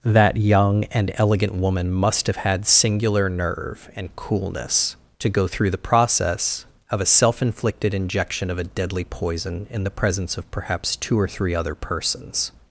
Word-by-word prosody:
That 110 -2 +5
young 105 -1 +3
and 100 -5 0
elegant 105 -2 +2
woman 90 -1 -1
must 100 +4 +1
have - - -1
had 95 +1 -1
singular 105 -3 +5
nerve 90 -2 -6
and - - -11
coolness - - -1 0.2
to - - -1
go 95 -1 +1
through 100 +2 -1
the 95 - -3
process 115 -3 +1 0.2
of - - -2
a - - -2
self 115 -1 +7
inflicted 110 -4 -2
injection 95 -1 -3
of 90 - -4
a 90 - -3
deadly 90 0 -5
poison 85 +3 -6
in 115 -6 -6
the 100 - -3
presence 95 -3 -2
of - - -14
perhaps - - -3
two 115 - -1
or 100 - +1
three 95 -2 -4
other 85 -1 -3
persons. - - -3
100 Hz, 170 wpm, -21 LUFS, 90-105 Hz, 0.2 s, self